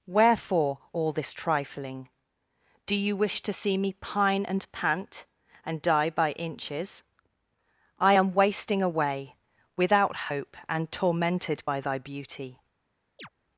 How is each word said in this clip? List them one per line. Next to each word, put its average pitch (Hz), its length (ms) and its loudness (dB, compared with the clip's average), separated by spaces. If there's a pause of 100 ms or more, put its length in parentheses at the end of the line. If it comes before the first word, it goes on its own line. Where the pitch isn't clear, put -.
Wherefore 185 720 2 (140)
all 160 180 0
this 143 200 -4
trifling? 135 760 -4 (800)
Do 208 80 0
you 202 200 0
wish 196 260 0
to 202 120 -2
see 196 240 0
me 196 160 0
pine 196 520 0
and - 260 -4
pant, 175 540 -2 (380)
and 160 180 -6
die 156 280 2
by 160 220 0
inches? - 720 -8 (960)
I 196 140 6
am 190 220 6
wasting 196 480 2
away; 143 540 -2 (400)
without 196 560 2
hope, 143 300 -6 (100)
and 160 240 -2
tormented 170 720 0
by 139 160 -2
thy 135 200 -2
beauty. 135 640 -12 (960)